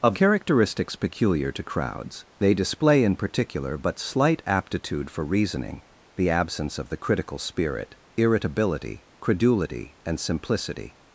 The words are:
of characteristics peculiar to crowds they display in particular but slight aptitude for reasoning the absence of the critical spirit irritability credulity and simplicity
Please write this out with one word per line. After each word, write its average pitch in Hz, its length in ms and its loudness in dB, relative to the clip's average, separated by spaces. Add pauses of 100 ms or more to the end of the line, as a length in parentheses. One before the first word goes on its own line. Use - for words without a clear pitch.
of 113 120 4
characteristics 147 840 2
peculiar 85 560 0
to - 120 -8
crowds - 600 -6 (140)
they 101 140 4
display 143 500 4
in 98 120 4
particular 76 640 -2
but 85 200 -2
slight 147 460 0
aptitude 90 640 -2
for 80 140 -6
reasoning 78 600 -2 (320)
the 92 120 2
absence 82 520 0
of 67 80 -8
the 78 80 -6
critical 87 420 -2
spirit 69 560 -4 (220)
irritability 95 880 0 (160)
credulity 92 840 0
and 82 140 -2
simplicity - 800 -6 (180)